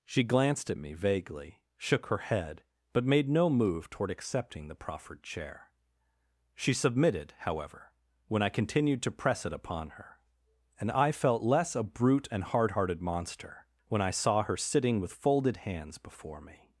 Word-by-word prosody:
She 130 - +2
glanced 130 +4 +2
at - - -2
me 75 +1 -11
vaguely, 90 -4 -3
shook - - 0
her - - -1
head, - - -4 0.3
but 120 - +2
made 140 +1 +4
no 165 +4 +5
move 105 - +1
toward - - -4
accepting 75 -1 -6
the 80 - -13
proffered - - -12
chair. - - -11 0.8
She 135 - +1
submitted, 135 - +2
however, - - -7 0.3
when 110 - +1
I 100 - +3
continued 135 +5 +1
to - - 0
press - - -1
it - - -4
upon 80 -2 -8
her; - - -19 0.6
and 105 - -2
I 145 +5 +4
felt 130 -6 +1
less 160 +9 +3
a 115 - 0
brute 125 +6 +2
and 95 -4 -3
hard 115 +1 +2
hearted 90 -4 -1
monster 85 -5 -7 0.2
when 110 -2 +1
I 95 - +1
saw 105 +3 +3
her 105 - -3
sitting 125 -7 +2
with 90 -3 -6
folded 140 -3 +2
hands 80 -7 -9
before 75 -1 -15
me. 75 - -22
115 Hz, 170 wpm, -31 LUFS, 90-135 Hz, 0.8 s, no